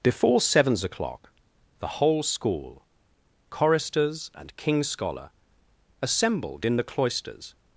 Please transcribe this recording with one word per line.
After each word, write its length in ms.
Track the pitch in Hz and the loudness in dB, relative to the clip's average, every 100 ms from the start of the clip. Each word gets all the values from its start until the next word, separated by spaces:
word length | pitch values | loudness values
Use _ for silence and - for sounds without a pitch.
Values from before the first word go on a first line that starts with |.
Before 380 | - - 233 240 | 2 4 4 4
sevens 420 | - 156 135 104 | 4 4 4 2
o'clock, 480 | 92 - 67 62 - _ _ _ _ _ | -2 -6 -8 -8 -20 _ _ _ _ _
the 80 | |
whole 380 | - - 151 156 | -10 0 2 2
school, 640 | 151 - 113 82 64 67 _ _ _ _ _ _ _ | -2 -2 -2 -2 -8 -18 _ _ _ _ _ _ _
choristers 800 | - 156 160 - 156 147 156 - | 0 2 2 2 0 0 -2 -14
and 220 | - 147 - | -16 -18 -6
king's 300 | - 151 143 | 0 0 0
scholar, 420 | - 92 65 - _ _ _ _ _ _ _ | -4 -6 -6 -14 _ _ _ _ _ _ _
assembled 640 | 131 - 226 202 82 71 | -2 0 2 0 -4 -4
in 140 | 110 120 | 0 0
the 80 | |
cloisters. 720 | - - 127 - - 101 - _ _ | -2 0 0 -2 -10 -14 -18 _ _